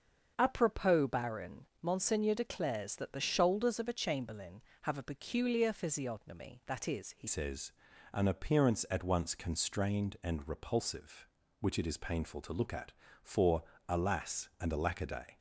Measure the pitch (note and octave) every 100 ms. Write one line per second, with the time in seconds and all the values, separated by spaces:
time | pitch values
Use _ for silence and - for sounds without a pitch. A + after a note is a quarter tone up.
0 | _ _ _ - B3+ - A3+ - F#3+ E3+
1 | C3+ B2 A#2+ A2 F2+ - - _ E3+ F#3
2 | - G#3+ G#3+ G#3+ A#3+ - D#3 A2 G2+ -
3 | - C3+ - - F3+ G3+ A#3+ A3 A3+ -
4 | - C#3 B2 G#2+ F2+ G2+ - _ - C#3+
5 | - C#3 - A#3+ B3 A#3 A3+ G#3 E3 D3+
6 | B2+ A2 - E2+ - B2 - B2+ - A2+
7 | - - - - C#2+ C#2 - _ - -
8 | - - G2 F#2 - D3+ C3+ G#2+ - F#2
9 | F2+ F2 D#2+ - F2 D#2+ - - G2+ G#2
10 | G2+ - F2 D#2+ C#2+ D2+ - A#2 - -
11 | - - - _ _ _ G2 - E2 D2+
12 | - E2 D#2+ D2 - E2+ - C#2+ - _
13 | - - - - F2+ E2 - - - F2
14 | F#2 E2+ - - - _ E2+ D2+ E2+ -
15 | C#2+ B1 - -